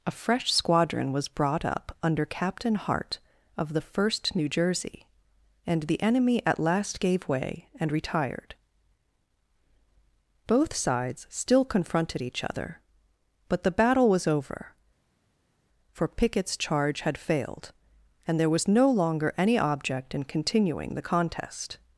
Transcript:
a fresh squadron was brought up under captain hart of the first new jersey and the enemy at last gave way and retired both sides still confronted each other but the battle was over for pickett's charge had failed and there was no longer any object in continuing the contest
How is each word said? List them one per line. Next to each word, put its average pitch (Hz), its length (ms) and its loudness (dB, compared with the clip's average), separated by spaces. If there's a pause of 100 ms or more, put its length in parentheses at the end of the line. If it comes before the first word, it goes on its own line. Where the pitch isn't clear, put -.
a - 80 -2
fresh - 400 -2
squadron 160 600 2
was 143 160 -2
brought 151 360 -2
up - 380 -4
under 156 240 2
captain - 500 -4
hart - 440 -4 (360)
of 156 180 -4
the 151 80 0
first - 540 -4
new 151 140 0
jersey - 560 -2 (640)
and 165 160 0
the 156 180 0
enemy 247 440 2
at - 140 2
last 175 400 0
gave 185 280 0
way 139 400 -4 (120)
and 160 120 0
retired - 640 -4 (1900)
both 277 280 2
sides 127 540 -2
still - 340 2
confronted 165 580 0
each 127 220 -6
other - 380 -8 (680)
but - 160 -2
the 185 80 4
battle 247 380 4
was 185 180 2
over - 460 -2 (1160)
for - 160 -2
pickett's - 500 0
charge 147 440 0
had 147 180 -2
failed - 540 -4 (520)
and 165 140 0
there 160 120 4
was 165 180 2
no 247 200 6
longer 165 480 2
any 220 220 2
object 139 560 -2
in 143 80 -2
continuing 151 720 0
the - 80 -6
contest - 760 -4 (200)